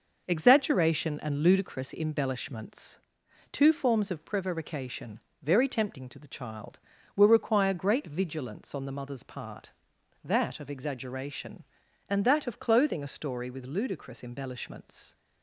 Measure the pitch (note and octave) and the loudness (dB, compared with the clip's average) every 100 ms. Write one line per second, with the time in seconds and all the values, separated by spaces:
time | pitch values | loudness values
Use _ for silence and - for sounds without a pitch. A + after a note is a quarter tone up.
0 | _ _ - E3 - C#4+ - A3+ E3 D#3+ | _ _ -4 4 8 8 6 4 4 2
1 | D#3+ D3+ D3+ C#3+ D#3+ F#3+ F#3+ - C3 - | -2 -2 -2 4 6 6 2 -6 -8 -4
2 | D#3 D3 C3+ B2+ - A#2 G#2+ - - - | -2 0 -2 -2 -6 -8 -8 -12 -16 -16
3 | _ _ _ _ _ - D4 D4+ B3+ A3 | _ _ _ _ _ 4 4 6 2 2
4 | G3+ E3 - G3+ F3+ D#3+ D#3 D3 C3 - | 0 -4 -2 -2 -2 -4 -4 -6 -6 -8
5 | A#2+ G2 _ _ C3+ G3 C4+ - G#3 C3 | -10 -12 _ _ 2 4 4 0 -2 -4
6 | C3 D3+ D3 - A#2+ A2 - - _ _ | -12 -12 -14 -8 -8 -8 -12 -16 _ _
7 | _ - G#3 A3+ - G#3 G3 F3+ F#3+ C4 | _ 4 6 6 4 2 2 2 0 0
8 | D#3+ D3 F3+ D#3+ B2 G#2 - C#3 C3+ C#3 | -2 -4 -2 -2 -6 -8 -8 -6 -4 -6
9 | C#3 C3+ - - A2+ A2 - _ _ _ | -6 -10 -10 -10 -8 -10 -14 _ _ _
10 | _ _ C#3+ A3 F#3 - C#3 C#3 D3 C3 | _ _ -2 0 0 -6 -10 -6 -6 -6
11 | C3 C3 C#3 - A#2+ - - _ _ _ | -6 -6 -6 -8 -12 -14 -18 _ _ _
12 | _ G3+ G#3 D4+ C4 - - A3+ D4 D#3+ | _ 2 2 2 0 -6 2 4 4 -2
13 | C#3+ - C#3+ B2 B2 C3 B2+ D#3+ B3 F#3 | -6 -6 -6 -4 -6 -6 -6 -4 -4 -6
14 | - B2+ A#2+ A#2+ C3 B2 - A2+ - - | -10 -12 -10 -8 -8 -8 -10 -12 -14 -18
15 | - _ _ _ | -18 _ _ _